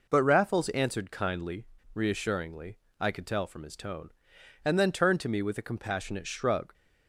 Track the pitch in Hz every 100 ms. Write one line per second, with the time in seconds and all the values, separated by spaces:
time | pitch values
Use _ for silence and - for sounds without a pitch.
0 | _ 143 135 156 202 185 156 135 131 -
1 | 95 - 95 90 85 92 - - - 110
2 | 107 98 - 98 82 80 87 98 _ _
3 | 104 92 90 107 90 87 76 - 101 85
4 | 80 _ _ - - - 151 175 196 -
5 | 180 185 120 107 101 104 - 117 - 95
6 | - 98 - - 127 95 - _ _ _